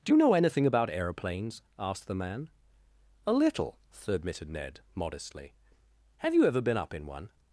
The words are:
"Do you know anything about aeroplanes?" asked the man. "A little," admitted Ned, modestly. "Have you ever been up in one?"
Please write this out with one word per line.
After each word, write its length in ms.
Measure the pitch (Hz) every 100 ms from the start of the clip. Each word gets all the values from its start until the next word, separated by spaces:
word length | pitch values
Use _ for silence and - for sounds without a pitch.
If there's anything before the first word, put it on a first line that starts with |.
"Do 100 | -
you 60 | 311
know 160 | 302
anything 320 | 175 170 147
about 240 | 139 120 113
aeroplanes?" 720 | 85 87 85 92 90 110 - _ -
asked 300 | 95 98 -
the 80 |
man. 340 | 95 90 110 160 _ _ _ _ _ _ _ -
"A 60 |
little," 440 | 254 311 - - _ _ - -
admitted 420 | 92 82 - 78
Ned, 320 | 78 67 78 _
modestly. 580 | - 82 71 - - 71 _ _ _ _ _ _ _
"Have 160 | 320
you 100 | 330
ever 160 | 220 127
been 160 | 120 113
up 180 | 82
in 100 | 78
one?" 260 | 73 69 101 _ _